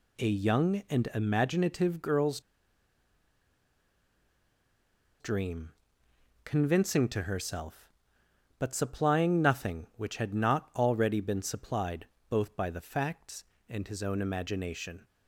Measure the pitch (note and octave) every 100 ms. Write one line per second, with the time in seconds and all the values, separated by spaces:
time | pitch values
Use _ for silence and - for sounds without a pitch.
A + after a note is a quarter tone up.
0 | _ - A#2 G2+ G#2 A2+ E3+ G3+ - C3
1 | A#2 A2+ G#2+ G#2 B2+ E3 F3+ - F3+ E3
2 | D#3+ D3 D3 C#3 _ _ _ _ _ _
3 | _ _ _ _ _ _ _ _ _ _
4 | _ _ _ _ _ _ _ _ _ _
5 | _ _ - G2+ F#2 E2+ D#2+ _ _ _
6 | _ _ _ _ - D3 C#3+ F3+ G3 D#3+
7 | A#2+ G#2+ F2 F#2+ - F2 D#2+ - _ _
8 | _ _ _ _ _ _ C3 - C3 -
9 | D3+ D3+ E3+ F3 D3+ C3 G#2 E2 E2 -
10 | G#2+ - A2 G#2 A2+ C#3+ - - B2 A2+
11 | A2 G#2+ G2+ G2 - - - A2+ F2+ E2+
12 | - _ _ A2 G#2 - F#2 E2+ - A#2
13 | C#3+ E3 - - - _ _ A2+ G2 G#2
14 | G2+ G2 G2 F#2 F2+ G2 F2+ E2 - -
15 | - _